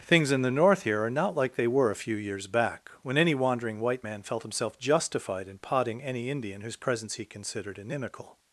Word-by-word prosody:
Things 160 Hz, -5 st, +6 dB
in 135 Hz, -, +3 dB
the 130 Hz, 0 st, +2 dB
North 190 Hz, +8 st, +6 dB
here 105 Hz, 0 st, +1 dB
are -, -, -1 dB
not 145 Hz, +6 st, 0 dB
like 130 Hz, -2 st, +1 dB
they 120 Hz, -, +2 dB
were 135 Hz, +3 st, +4 dB
a -, -, -3 dB
few 115 Hz, -5 st, -4 dB
years 100 Hz, -1 st, -6 dB
back, 115 Hz, +3 st, 0 dB
when 130 Hz, +1 st, -2 dB
any 165 Hz, 0 st, +7 dB
wandering 125 Hz, -5 st, 0 dB
white 125 Hz, +1 st, -1 dB
man 105 Hz, -2 st, -8 dB
felt 115 Hz, +1 st, -4 dB
himself 110 Hz, +1 st, -4 dB
justified 125 Hz, -, 0 dB
in 95 Hz, 0 st, -16 dB
potting 120 Hz, -1 st, -1 dB
any 130 Hz, -2 st, -5 dB
Indian 105 Hz, -8 st, -6 dB
whose 115 Hz, 0 st, -8 dB
presence 115 Hz, -5 st, -2 dB
he 110 Hz, -4 st, -9 dB
considered 100 Hz, -1 st, -8 dB
inimical. 115 Hz, +3 st, -9 dB
120 Hz, 220 wpm, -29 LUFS, 105-135 Hz, -, any